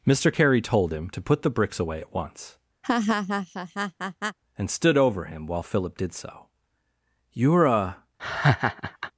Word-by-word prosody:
Mister 135 +5 +5
Carey 140 -7 +5
told 100 -7 +1
him 80 +4 -7
to - - -9
put 150 0 +1
the 155 - +2
bricks 110 -6 -1
away 80 -2 -4
at - - -17
once, - - -8 2.0
and 100 -2 -4
stood 165 -2 +4
over 125 -11 +3
him 80 0 -12
while 85 +1 -4
Philip 90 -2 -4
did 90 -3 -5
so. - - -13 0.8
"You're 155 - +5
a 100 -7 0
105 Hz, 135 wpm, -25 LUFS, 85-140 Hz, 2.0 s, Mister